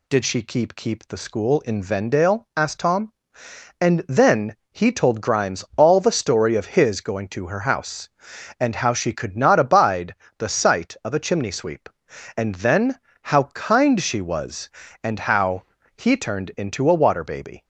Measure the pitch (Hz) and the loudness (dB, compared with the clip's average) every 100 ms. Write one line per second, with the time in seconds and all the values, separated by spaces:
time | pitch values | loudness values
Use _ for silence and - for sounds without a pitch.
0 | _ 135 - 127 110 123 110 - 117 107 | _ 0 0 -6 -4 -4 -4 -6 -8 -8
1 | - 98 - 113 110 151 - 107 90 101 | -8 -12 -8 -4 0 0 -2 -6 -2 -2
2 | 113 143 170 220 _ - 151 - 170 185 | 0 2 2 0 _ -4 -4 -2 -2 -2
3 | 220 _ _ - - - - _ 180 170 | -4 _ _ -20 -20 -20 -20 _ 2 2
4 | - 135 262 117 107 - _ - 226 - | 0 4 4 4 -2 -10 _ 0 0 4
5 | 135 110 113 110 98 95 - - 156 190 | 0 2 0 0 -2 -6 -8 4 6 6
6 | 208 - - 113 110 110 - - 131 95 | 4 0 0 2 2 0 0 2 2 0
7 | - 98 98 - 87 101 120 92 - - | -6 -8 -8 -10 -8 -6 -2 -4 -6 -14
8 | - _ - - - - 120 110 123 120 | -16 _ -20 -20 -20 -4 -4 0 -2 0
9 | 120 - 107 98 143 190 131 190 135 92 | -4 -4 -8 0 4 4 4 4 4 0
10 | 87 - _ _ 107 - 202 98 85 - | -6 -14 _ _ -6 0 2 2 -2 -12
11 | 110 151 - 175 113 - 90 73 - _ | -6 -6 -2 -2 -2 -6 -10 -12 -16 _
12 | _ - - - 110 90 113 165 254 254 | _ -20 -12 -4 -4 -2 2 2 2 -4
13 | _ _ - 143 135 - - 226 294 233 | _ _ 0 2 2 -8 0 4 4 2
14 | - 110 85 82 64 - - - - - | 0 -4 -4 -4 -6 -12 -16 -20 -20 -8
15 | 113 110 - 107 95 92 _ _ _ _ | -6 -4 0 2 2 -2 _ _ _ _
16 | 226 262 - 101 92 - 101 - 139 175 | 0 0 -2 -6 -6 -8 -8 -2 0 4
17 | 131 90 78 73 71 - | 4 2 -6 -8 -10 -18